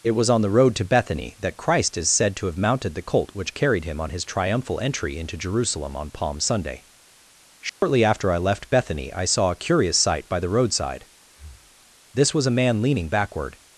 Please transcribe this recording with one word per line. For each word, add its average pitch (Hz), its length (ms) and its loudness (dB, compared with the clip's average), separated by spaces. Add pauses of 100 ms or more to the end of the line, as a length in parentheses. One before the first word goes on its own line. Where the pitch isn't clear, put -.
It 117 80 2
was 113 200 2
on 113 100 4
the 104 80 2
road 117 280 6
to 101 80 0
Bethany 82 560 0
that 90 160 -4
Christ 156 380 0
is - 140 -2
said 104 280 2
to 98 100 -4
have 80 100 -4
mounted 104 380 0
the 87 80 -8
colt - 320 0
which 95 180 -6
carried 110 320 0
him 78 160 -4
on 80 80 -4
his 85 160 -6
triumphal 95 540 -2
entry 87 380 -4
into 82 200 -8
Jerusalem 82 580 -2
on 73 140 -6
Palm 73 300 -4
Sunday. 76 460 -4 (760)
Shortly 139 420 2
after 107 280 2
I 87 80 2
left 92 320 -2
Bethany 78 420 0
I 92 120 -4
saw 92 260 2
a 90 40 -2
curious 117 420 2
sight 78 300 0
by 92 120 -2
the 87 100 -2
roadside. 92 560 0 (1120)
This 139 180 2
was 139 140 2
a 120 100 2
man 123 240 2
leaning 117 260 0
backward 82 500 -2 (200)